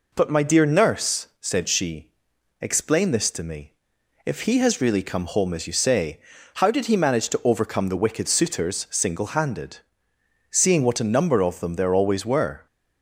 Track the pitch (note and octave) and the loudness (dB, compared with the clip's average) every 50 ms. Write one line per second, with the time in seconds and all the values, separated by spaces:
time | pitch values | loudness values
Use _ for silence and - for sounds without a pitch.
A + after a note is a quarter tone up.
0 | _ _ _ - - - D3 D3+ D3 C#3 D#3+ D#3+ D#3 D3 D3+ F3+ A3+ E3 G#2 - | _ _ _ 0 0 2 4 0 2 6 6 6 6 6 4 4 4 4 2 -2
1 | - - - - - _ _ _ - - - F#2 E2 - - - F#2 E2+ D#2+ D2+ | -4 -4 -4 -6 -8 _ _ _ -6 -2 -2 -2 0 0 -2 -2 -2 -4 -6 -10
2 | D2 _ _ _ _ _ _ _ _ _ _ _ - A2 - - - - D3+ E3 | -14 _ _ _ _ _ _ _ _ _ _ _ -8 -4 -4 -4 0 0 0 0
3 | G#3 F#3+ B2+ G#2+ - - - - E2+ E2 D#2+ D2 D2 - _ _ _ _ _ _ | 2 0 0 0 -2 -4 -6 -6 -10 -8 -10 -12 -14 -18 _ _ _ _ _ _
4 | _ _ _ _ _ - C#3 - - - A#3+ C4 B3+ B3 G#3+ - C3+ A#2+ G#2 F#2+ | _ _ _ _ _ -6 -6 -4 -2 0 0 2 2 2 0 2 0 0 0 0
5 | F#2 - - F#2 F2+ F2 - G#2 G2 F2+ E2+ D#2+ - E2+ E2+ - - C3 B2+ B2+ | -2 -2 -6 -6 -6 -2 -2 -2 0 0 -4 -6 -8 -6 -4 -2 2 2 2 2
6 | E2+ D2+ D2 _ _ - - - - - _ - F#3 G3 A#3 D4 A#3 - A3 F#3+ | 0 -4 -8 _ _ -20 -20 -20 -20 -18 _ 2 2 2 2 0 0 0 2 2
7 | D#3+ C#3 B2+ A#2 - - - - - B2 A2+ G2+ A2 - - A2 F#2+ F#2 F#2+ F2+ | 2 2 2 0 0 -2 -4 0 2 0 2 2 -2 -2 -2 -2 -2 -2 0 0
8 | G#2 A2 - - F#2+ - - - E3+ E3+ - - E2 F2 G2 - - _ - - | 0 -2 -2 -4 -4 -2 0 0 0 0 0 -4 -4 -4 -4 -6 -10 _ -4 -2
9 | - G2 E2+ F2 G#2 - - D3+ D#3 C#3+ G#2 D#2+ C#2 C#2 - - _ _ _ _ | -2 -2 -2 -4 -6 -4 -2 -2 -2 -2 -4 -8 -10 -12 -14 -20 _ _ _ _
10 | _ _ _ _ _ _ _ _ _ _ - - - F3+ F3+ D#3+ B2+ A#2+ A#2+ - | _ _ _ _ _ _ _ _ _ _ -2 0 2 4 4 4 4 2 2 0
11 | A#2+ G#2 A2 C3 F3 F3 C3 G#2 F#2 F2+ F2 - - F2 E2+ E2+ F#2 F#2 F#2 F#2+ | -2 2 2 2 2 2 2 2 2 0 -2 -4 -6 -6 -2 -2 0 2 2 2
12 | G2 G2+ G2 F#2+ - A2 B2+ D3+ B2 D2+ - - _ _ _ _ _ _ _ _ | 2 2 0 -2 -2 -2 -2 -2 -2 -4 -6 -12 _ _ _ _ _ _ _ _